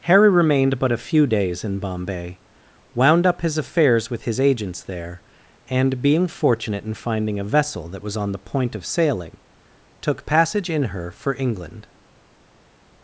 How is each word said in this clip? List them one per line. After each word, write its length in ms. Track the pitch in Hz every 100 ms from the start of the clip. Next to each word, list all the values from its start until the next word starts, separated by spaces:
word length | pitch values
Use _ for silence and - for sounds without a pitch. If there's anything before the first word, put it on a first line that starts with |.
Harry 240 | - 196 214
remained 500 | 180 160 139 135 131
but 120 | 127
a 60 | 117
few 300 | - 156 139
days 360 | 107 92 87
in 140 | 107 98
Bombay, 640 | 95 90 90 90 87 90 _ _ _ _ _
wound 320 | 117 135 170 180
up 140 | 175
his 160 | 165 147
affairs 520 | 135 - 147 117 113
with 140 | 117
his 160 | - 110
agents 440 | 139 120 98 90
there 380 | - 90 85 87 _ _ _ _ -
and, 320 | 127 131 131
being 260 | 139 156 180
fortunate 560 | - 143 113 - 101
in 100 | 107
finding 440 | 107 120 110 107 104
a 40 |
vessel 440 | 101 147 147 92 80
that 120 | 92
was 160 | 104 104
on 140 | 101
the 80 | 95
point 340 | - 139 123
of 120 | 107
sailing, 520 | - - 160 101 82 - _ _ _ _ _ _
took 240 | - 135
passage 440 | - 156 165 208 175
in 160 | 156
her 260 | 123 92 87
for 240 | - 139 131
England. 500 | 131 101 82 101 - _ _ _ _ _ _ _ _ _ _ _